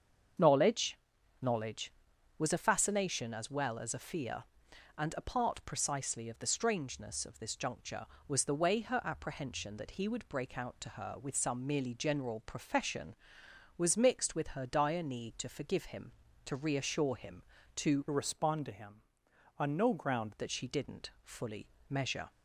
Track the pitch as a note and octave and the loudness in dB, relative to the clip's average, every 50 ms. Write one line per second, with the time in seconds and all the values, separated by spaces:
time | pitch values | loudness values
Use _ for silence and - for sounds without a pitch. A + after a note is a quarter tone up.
0 | _ _ _ _ _ _ _ - F3 D3+ C#3 C#3 D#3 G#3+ A#3+ - - - - _ | _ _ _ _ _ _ _ 8 10 10 10 10 8 6 6 4 -2 -2 -4 _
1 | _ _ _ _ _ _ _ _ C3 B2+ A#2+ A2+ A2 A2 G#2+ - - - - - | _ _ _ _ _ _ _ _ 0 2 2 2 0 -4 -6 -8 -10 -10 -12 -20
2 | _ _ _ _ _ _ _ - D#3+ D#3 - E3 - - G3+ - - - G3+ G#3 | _ _ _ _ _ _ _ -2 0 0 0 2 4 4 4 4 4 2 2 0
3 | G3 F3 - - B2 A#2 A2+ A2 A2 - C#3 C#3+ C#3+ B2 A2+ A#2 A#2+ A2+ - - | 0 0 -2 -4 -4 -4 -6 -6 -6 -4 -2 -2 -2 -2 -2 -4 -6 -6 -8 -8
4 | - - - E3+ B2+ A2 A#2 A#2+ B2 _ _ - _ _ - - - - - - | -8 -6 -4 -4 -2 -2 -4 -6 -8 _ _ -20 _ _ -20 -20 -20 -18 -6 -4
5 | D3+ E3 - - - - - B3+ A#3+ - - - - - D3+ - - - C#3+ C#3 | -4 -4 -4 -6 -8 -2 0 0 0 0 0 -4 -8 -8 -4 -2 -2 0 -2 -2
6 | - - - A#2 A2+ A#2 A2+ - - - - - - A#3 G#3+ F3+ C#3 B2+ - - | -2 -4 -6 -4 -6 -10 -8 -4 0 0 0 2 2 2 2 2 -2 -6 -8 -10
7 | G#2+ G#2+ - - - - - - A2+ G#2+ - - - C3+ A#2+ - - - A#2 G2+ | -10 -8 -6 -6 -6 -8 -8 -10 -8 -8 -6 -2 -2 -4 -4 -4 -10 -8 -8 -8
8 | A2 - - - - - C#3+ C3+ - - C#3+ D3 E3+ F3 G3+ A#3 G#3 - B3+ A#3+ | -10 -12 -16 -20 -4 0 0 2 2 2 2 4 4 4 4 2 0 -2 -2 -2
9 | - G#3+ - - - D#3+ - - D3+ B2 - - - G2+ G#2 G#2+ A2+ - - - | -2 -2 -6 -4 -6 -8 -6 -6 -8 -6 -6 -6 -6 -6 -8 -8 -10 -8 -4 -4
10 | G3 G#3+ A#3 A#3+ - _ - C3+ B2+ - - C3 B2 B2 - - - A#2 - - | -2 -2 -2 -4 -6 _ -4 -4 -4 -4 -6 -6 -6 -6 -8 -10 -14 -12 -10 -8
11 | G2+ G2+ - - B2 C#3 - - - C#3 B2 B2 B2+ C#3 D3 C#3+ C3 B2 A#2+ - | -8 -8 -8 -8 -8 -4 -2 0 0 0 0 -2 -2 0 0 0 0 -2 -4 -2
12 | - D#3 D3 D3 C3 A#2+ A2 A2 _ - - - - - - - - - - - | 0 0 0 0 -2 -2 -4 -6 _ -8 -10 -10 -6 0 0 2 2 2 -4 -6
13 | - D#2 - _ - - - - - - - - - - - - E3+ E3+ - G#3 | -8 -10 -14 _ -20 -20 -20 -20 -20 -20 -20 -20 -20 -18 -2 0 2 4 6 8
14 | A#3+ C4 - - - - - E3 D3+ - - C3+ C3 B2 - D3+ D3 D3 D#3+ F3 | 6 6 6 6 -2 -2 -2 -2 -4 -4 -4 -6 -6 0 4 4 4 4 2 0
15 | E3+ C#3+ B2+ A#2+ A#2 A2 - - - C3 - - C#3+ - F#3+ F3 - - - G2+ | -2 -2 -4 -4 -6 -8 -8 -8 -8 -8 -6 -8 -2 0 0 0 0 -4 -10 -10
16 | G2 A#2+ - - - - - - - - D3 B2+ D3 D#3+ C#3+ C3+ C3 - - E3 | -10 -12 -16 -20 -20 -20 -20 -18 -6 -6 -6 -2 0 0 0 2 0 0 2 2
17 | D3+ C3+ B2 - - G2+ F2+ - - - - - - - - - - C#3+ C#3+ C#3 | 2 2 2 -4 -8 -14 -14 -14 -18 -20 -20 -20 -20 -10 -8 0 4 4 4 4
18 | C#3 - C#3+ C#3 A#2 - - _ - D#3 D#3 D#3 C#3+ C3 F#2+ F#2+ G#2+ G#2 G#2 A2 | 2 0 0 0 0 0 -2 _ 2 2 2 2 -4 -6 -8 -12 -14 -16 -16 -20
19 | _ _ _ _ _ _ _ _ _ - _ - D3 C#3+ C#3+ E3 G#3+ G#3+ G3 D3+ | _ _ _ _ _ _ _ _ _ -20 _ -2 0 0 2 4 4 4 2 2
20 | - C#3 C3 A#2+ A2 G#2+ - - A#2+ G#2+ - - - B2 - - A#2+ - - - | 0 0 0 0 -2 -4 -6 -8 -6 -4 -4 -6 -6 -2 -2 -4 -4 -4 -10 -12
21 | - - - - _ - - - - A2 G#2+ G#2 G#2+ - - _ - - C#3 C#3 | -14 -16 -18 -20 _ -18 -10 -8 -8 -6 -6 -10 -12 -16 -20 _ -10 -4 -2 -2
22 | C3 - - - D#2+ - _ _ | -2 -2 -4 -4 -6 -10 _ _